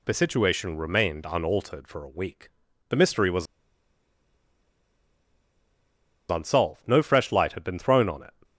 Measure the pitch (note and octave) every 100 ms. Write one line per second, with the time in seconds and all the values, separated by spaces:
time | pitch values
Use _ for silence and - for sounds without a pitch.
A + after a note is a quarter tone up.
0 | - A2 E3+ C3 G2 F2 F#2+ D#2 D#2+ F#2+
1 | G2 D2+ D2+ E2+ E2 G2+ - C#2+ - E2
2 | C#2+ D2+ F#2+ _ - _ _ _ _ B2+
3 | F3+ - F#2 F2+ E2+ _ _ _ _ _
4 | _ _ _ _ _ _ _ _ _ _
5 | _ _ _ _ _ _ _ _ _ _
6 | _ _ - E2+ - C#3 F2+ - - C3
7 | D3+ C3+ - G2+ D#2 - F2 F2+ - C3
8 | G2+ D2 - _ _